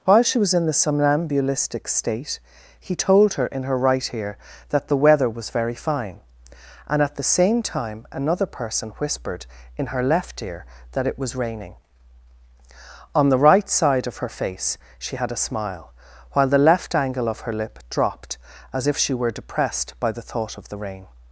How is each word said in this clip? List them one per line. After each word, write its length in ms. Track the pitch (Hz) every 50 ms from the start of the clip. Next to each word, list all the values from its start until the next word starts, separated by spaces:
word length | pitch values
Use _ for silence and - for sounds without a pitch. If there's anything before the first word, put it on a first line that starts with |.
| _
While 200 | - 196 226 240
she 160 | - - 247
was 160 | 208 180 190
in 100 | 175 170
the 80 | 160 147
somnambulistic 1120 | - - 156 147 147 147 143 147 156 170 151 143 139 135 135 135 - - - - 147 -
state 520 | - - - - 123 110 117 147 - - - _ _ - - - - - _
he 160 | - - 180
told 400 | - - - 190 196 214 202 -
her 100 | - 127
in 160 | - - 135 127
her 140 | 135 135
right 360 | 127 127 131 131 131 - - -
ear 260 | 113 104 101 101 - - - - - - -
that 180 | - 143 -
the 100 | - 147
weather 320 | 135 143 151 151 143 135 117
was 220 | 110 117 113 -
very 240 | - 120 113 117 120
fine, 460 | - - 160 151 135 113 98 87 90 - _ - - - - - - - - - - -
and 160 | - 151 147 147
at 140 | 139 -
the 120 | - 160 -
same 320 | - - 180 196 226 240
time 480 | 220 - - 151 120 110 107 110 120 -
another 360 | - 139 139 147 175 185 196
person 460 | - - - 123 110 - - 120 110
whispered 540 | - - 143 147 - - - 104 90 90 - - - - - - -
in 100 | - 139
her 140 | 117 - 127
left 400 | 127 131 151 180 180 - - -
ear 240 | 117 95 85 87 - - - - - - -
that 140 | 135 127
it 120 | 127 - -
was 160 | 135 120 127
raining. 400 | 127 123 117 113 110 101 90 95 - _ _ _ _ _ - - - - - - _ - _ - _ - - - - - - - - - _ _
On 140 | 156 139
the 120 | 139 135 127
right 300 | 139 151 175 208 202 -
side 380 | - - 170 143 135 127 120
of 100 | 123 -
her 120 | - - 113
face 480 | - - 123 98 92 - - - - - - - -
she 200 | - - - 135
had 160 | 123 127 113 120
a 120 | - -
smile, 480 | - 131 110 107 101 92 82 80 - - - - - - - - -
while 160 | - 139 139
the 180 | 131 139 139 143
left 300 | 156 175 180 - - -
angle 320 | 156 139 131 123 127 120
of 140 | 113 110 -
her 120 | - 120 110
lip 280 | 107 107 113 - - - -
dropped 480 | - 151 123 104 - - - - - - - - - - - -
as 160 | - 135 123
if 120 | 143 143
she 180 | - - - 135
were 160 | 120 123 117
depressed 600 | 113 - - - - - 143 123 - - - - - -
by 120 | 123 113
the 100 | 104 117
thought 380 | - - - 120 - 90 - -
of 100 | 98 -
the 80 | 107
rain. 300 | 101 104 98 95 95 95 - - - - -